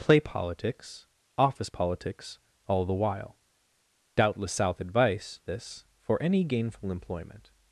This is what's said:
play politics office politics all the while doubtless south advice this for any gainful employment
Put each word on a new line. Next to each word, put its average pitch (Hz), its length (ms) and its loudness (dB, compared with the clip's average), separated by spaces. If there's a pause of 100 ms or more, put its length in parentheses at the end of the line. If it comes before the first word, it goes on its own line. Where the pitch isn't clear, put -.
play 151 180 8
politics - 880 -4 (300)
office 135 300 2
politics - 720 -6 (300)
all 92 180 2
the 92 80 0
while 101 460 -2 (760)
doubtless 101 380 2
south 92 260 0
advice 101 640 0
this - 400 -8 (120)
for - 240 0
any 185 220 2
gainful 113 480 -2
employment 85 600 -10 (200)